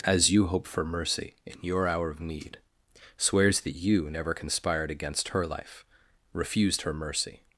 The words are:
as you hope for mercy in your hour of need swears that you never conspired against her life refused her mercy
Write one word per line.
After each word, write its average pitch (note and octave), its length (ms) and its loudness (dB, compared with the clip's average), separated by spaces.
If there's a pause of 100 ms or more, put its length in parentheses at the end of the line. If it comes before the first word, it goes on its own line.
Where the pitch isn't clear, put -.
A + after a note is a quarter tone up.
as F#2 280 4
you G2+ 160 6
hope F2+ 200 -2
for - 160 -4
mercy E2 520 -4 (100)
in - 160 -14
your F#2 260 0
hour E2+ 220 0
of D#2 100 -10
need D#2+ 380 -10 (600)
swears G2 440 4
that - 140 -6
you F2+ 340 2
never D#2 240 -4
conspired D#2 600 -2
against D2 380 -6
her F#2 160 0
life - 400 -10 (480)
refused G2 500 0
her D#2+ 100 -2
mercy D2+ 480 -6 (160)